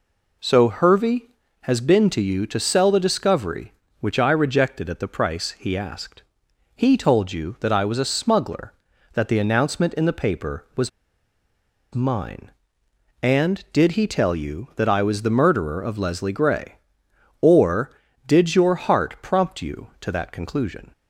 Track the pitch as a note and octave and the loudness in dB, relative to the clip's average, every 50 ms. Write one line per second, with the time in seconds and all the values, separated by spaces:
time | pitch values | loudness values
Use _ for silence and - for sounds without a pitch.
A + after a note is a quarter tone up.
0 | _ _ _ _ _ _ _ _ - - - B2 A#2+ A2+ G#2 - E3+ F3 F#3+ G3+ | _ _ _ _ _ _ _ _ -4 2 4 6 6 4 2 2 4 4 4 4
1 | A3+ A3+ A#3+ B3 - _ _ _ _ _ _ _ - - B2+ A#2 B2 C#3 F3+ G#3+ | 2 -2 -2 -2 -6 _ _ _ _ _ _ _ -4 -4 -4 -2 2 4 4 4
2 | A3 F#3+ - B2 G2+ F#2+ F#2+ F#2+ G#2 - - A2+ - - - F#3 F#3 G3+ G3 G3 | 4 2 2 0 -2 -2 -2 -2 -4 -4 -4 -4 -4 0 0 2 2 4 2 2
3 | F3+ F#3 - - - G3 G3 D3 G#2+ E2+ - A#1 A#1 - _ _ _ _ _ _ | 0 -2 -4 -2 0 0 0 0 -2 -6 -8 -8 -10 -14 _ _ _ _ _ _
4 | - G#2+ - - A#2+ C3 D#3 D#3 D3+ C#3 B2 C#3 C3 - - - F#2+ E2+ F2 - | -6 -2 0 0 2 2 2 0 0 0 2 0 0 0 -2 -10 -8 -8 -6 -8
5 | - F#2+ - - A#2+ E2+ D#2+ E2+ - - - _ - G2+ F#2 F#2+ G#2 E2+ - - | -8 -8 -4 -4 -2 -2 -2 -6 -8 -10 -10 _ -6 -4 -4 -4 -6 -10 -12 -14
6 | - - _ - _ _ _ _ _ _ _ _ _ _ _ - A#3 C4 C4+ - | -16 -18 _ -20 _ _ _ _ _ _ _ _ _ _ _ 0 2 2 2 4
7 | - D#3 B2+ A2 G2 F2+ F#2 E2+ D#2 E2+ A2+ _ - A2 G#2+ G2 G2+ G#2 A2+ B2+ | 4 2 2 2 2 -2 -6 -6 -6 -8 -8 _ -2 0 0 0 0 0 -2 -4
8 | C3+ - - - - A3+ A3+ G3+ C3 - A2+ - - - _ _ _ _ _ _ | -4 -4 -4 -4 0 2 2 2 0 -4 -10 -12 -14 -18 _ _ _ _ _ _
9 | _ _ _ A#2+ A2 - A2+ G#2+ G2+ G#2 A2+ A#2 C#3 D3+ - - F3 E3+ - D3+ | _ _ _ -4 -2 0 0 0 2 2 2 2 0 0 -2 -2 -2 -2 0 0
10 | D#3+ E3+ D#3+ - - A2+ E2+ - - D2+ C#2+ C#2+ _ _ _ - B2+ - _ _ | -2 -2 -2 -2 -4 -4 -4 -4 -6 -8 -8 -10 _ _ _ -4 -4 -4 _ _
11 | _ _ _ _ _ _ _ _ _ _ _ _ _ _ _ _ _ _ - A#2+ | _ _ _ _ _ _ _ _ _ _ _ _ _ _ _ _ _ _ -6 -4
12 | B2+ C3+ B2+ G#2 D2+ A1 G1+ G1+ G1+ - _ _ _ _ _ _ _ _ _ _ | -2 -2 -2 -4 -6 -8 -12 -16 -18 -20 _ _ _ _ _ _ _ _ _ _
13 | _ _ _ _ - B2 C3+ C#3 D3+ F3 G3 - - _ - C#3 D#3+ E3+ E3 A3 | _ _ _ _ 0 0 2 2 0 0 -2 -4 -8 _ 2 2 2 4 2 0
14 | G#3+ - - - A2+ F2+ F2 E2 D2+ C#2+ D2 D#2+ C3 - _ - A2 G#2+ G2+ G2+ | -2 -2 0 0 0 0 0 -2 -4 -6 -8 -10 -12 -12 _ -2 0 0 2 0
15 | G2+ G#2 G#2+ G2+ A2 A2+ A2 B2 D3 F3+ E3+ A2 D#2+ D2+ D2 F#2 F#2+ A2+ G#2+ G#2+ | 0 0 -2 -2 -2 0 2 2 2 2 2 0 -2 -4 -6 -6 -6 -8 -6 -4
16 | F#2+ F2 F2+ F2 G2 G2 G2 - D3+ D3 G#2+ C2 - - - _ _ _ _ _ | -4 -4 -4 -4 -6 -6 -4 -2 0 0 0 -2 -6 -12 -20 _ _ _ _ _
17 | _ _ _ _ _ _ _ _ - D#3 F3 D#3+ G#2+ E2+ F2 G2+ C#3 - _ _ | _ _ _ _ _ _ _ _ 6 6 8 8 6 4 0 -2 -4 -6 _ _
18 | _ _ _ _ _ - C#3+ E3+ F3+ E3 - F#3+ F3 F3+ F3+ E3+ - - F#3 G#2 | _ _ _ _ _ 4 4 4 4 4 2 4 4 4 0 -2 0 0 2 2
19 | D#2+ - - - - - - F#3+ F#3 F3 - - - C#2+ - - - - _ _ | 0 -4 -8 -16 -6 0 0 0 0 0 -4 -10 -10 -8 -10 -10 -14 -20 _ _
20 | - - F2+ F2 D#2 - - - E2+ - - D3 B2 F2+ - - - - _ _ | -10 -6 -6 -6 -6 -6 -10 -10 -10 -6 -4 -4 -4 -4 -6 -12 -18 -20 _ _
21 | _ | _